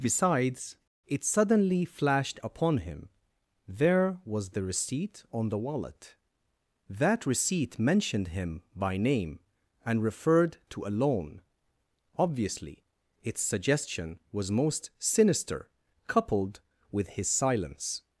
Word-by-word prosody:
Besides, 130 0 +2 0.3
it 140 - -4
suddenly 200 -4 +4
flashed 140 -4 0
upon 155 +6 0
him, 85 -6 -12 0.6
there 180 - +3
was 105 -3 -4
the 100 +1 -4
receipt 130 - -3
on 110 -1 -2
the 105 -1 -2
wallet. 140 +7 -7 0.7
That 200 - +1
receipt 135 +3 +1
mentioned 115 - +2
him 85 -2 -6
by 95 0 -2
name 105 - 0 0.4
and 115 -1 +1
referred 160 +10 +3
to - - -9
a 100 - -3
loan. 110 - 0 0.8
Obviously, 135 - -2 0.4
its - - -4
suggestion 90 - -1
was 100 -2 -4
most 140 +9 0
sinister, 220 -2 +3 0.4
coupled 105 - 0 0.3
with 100 -2 -2
his 100 -2 -3
silence. 95 - 0
120 Hz, 110 wpm, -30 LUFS, 100-160 Hz, 0.8 s, suddenly